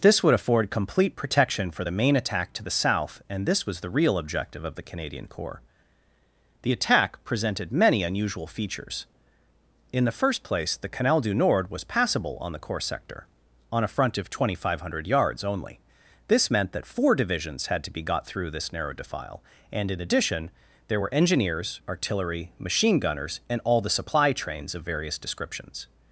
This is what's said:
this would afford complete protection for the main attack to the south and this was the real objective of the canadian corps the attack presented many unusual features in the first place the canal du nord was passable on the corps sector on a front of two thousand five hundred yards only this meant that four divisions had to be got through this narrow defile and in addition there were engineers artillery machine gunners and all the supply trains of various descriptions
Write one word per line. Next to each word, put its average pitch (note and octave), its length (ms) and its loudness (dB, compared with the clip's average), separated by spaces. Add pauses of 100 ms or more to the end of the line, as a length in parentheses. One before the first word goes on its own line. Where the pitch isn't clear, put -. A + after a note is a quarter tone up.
this G#3+ 220 8
would D#3+ 100 8
afford A2+ 380 2
complete A#2 440 2
protection B2+ 540 2
for F2 160 -4
the F2 160 0
main C3+ 160 4
attack F#2+ 380 -2
to - 100 -10
the F2+ 80 -6
south F#2+ 580 0
and G2 160 -2
this F3+ 220 0
was F#2 140 -4
the F2+ 80 -6
real A#2+ 280 2
objective D#2+ 460 -4
of D#2+ 120 -6
the - 140 -12
canadian D2+ 380 -8
corps - 340 -10 (1000)
the B2 100 0
attack B2+ 540 2
presented G#2 480 -2
many D3+ 300 4
unusual G2 440 -2
features - 600 -8 (840)
in B2+ 140 2
the A#2+ 120 0
first C4 240 2
place E2 360 -2
the - 180 -10
canal C#3 240 2
du G#2+ 160 0
nord G#2 340 2
was F2+ 140 -6
passable - 560 -2
on E2+ 140 -6
the - 120 -10
corps F2+ 220 -4
sector - 400 -10 (460)
on A#2 100 4
a G#2 60 0
front B2+ 280 2
of G2 120 -4
two - 100 -12
thousand G#2+ 160 2
five F2 240 -2
hundred D#2+ 260 -6
yards F#2+ 380 0
only G2 380 -4 (480)
this A#3+ 200 4
meant - 220 4
that - 140 -6
four B3+ 280 2
divisions E2+ 520 0
had F2 180 -2
to - 80 -12
be E2+ 100 -6
got E2 240 -2
through F2 260 -6
this D2+ 200 -6
narrow D#2 220 -6
defile - 500 -10 (260)
and G2+ 220 -2
in F2+ 80 -2
addition F2 500 0 (380)
there G#2+ 140 2
were G2 120 -2
engineers B2+ 760 2
artillery F2 720 -4
machine F3+ 400 2
gunners D2+ 400 -2 (100)
and A#2+ 160 -2
all A#2 160 4
the G#2 160 -2
supply D3 340 2
trains D2+ 440 -6
of E2 100 -6
various D#2 320 -4
descriptions - 680 -8 (240)